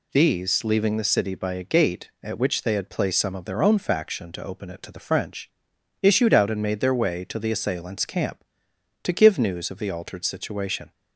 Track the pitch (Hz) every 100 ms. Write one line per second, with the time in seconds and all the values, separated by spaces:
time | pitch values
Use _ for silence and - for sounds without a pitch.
0 | _ 135 165 90 92 - 110 110 107 107
1 | 107 - 98 92 92 92 92 165 127 90
2 | - _ 107 95 131 - 117 104 92 -
3 | 98 - 98 92 87 98 175 214 - 80
4 | 78 - 87 - 87 95 90 90 - 92
5 | - 156 87 - - _ _ _ _ _
6 | 196 - 233 135 104 107 107 107 131 127
7 | 101 87 92 110 110 107 - 90 87 101
8 | - 185 117 - _ _ _ _ _ _
9 | - 180 214 175 107 90 - 95 104 85
10 | 85 92 - 98 - 101 98 - 78 _
11 | _